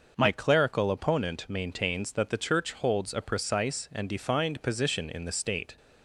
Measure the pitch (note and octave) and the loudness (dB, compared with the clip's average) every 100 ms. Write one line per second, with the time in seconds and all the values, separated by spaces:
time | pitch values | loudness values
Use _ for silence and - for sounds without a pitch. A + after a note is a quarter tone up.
0 | - - A#2 - - D#3 D3 - G2+ G2 | -10 4 4 4 4 6 6 4 2 2
1 | - D#3+ F2+ E2+ - G2 F#2 - F#2 F2 | 2 2 0 -4 -6 -4 -4 0 0 0
2 | G2+ - G#2 A2+ - D#3+ - - B2+ G#2 | -4 -2 -2 -2 2 0 0 -2 0 0
3 | F#2+ - - G#2 - G#2 A#2 - - G#2 | -2 -6 -4 -4 0 0 0 -4 -8 -6
4 | G2+ G2+ - C3 D#3+ D3 - A2+ C#3+ - | -4 -4 0 0 0 -2 -4 -2 -2 -2
5 | D#2+ E2+ E2+ - - F#2 - - - - | -6 -6 -6 -4 -2 -4 -6 -18 -20 -20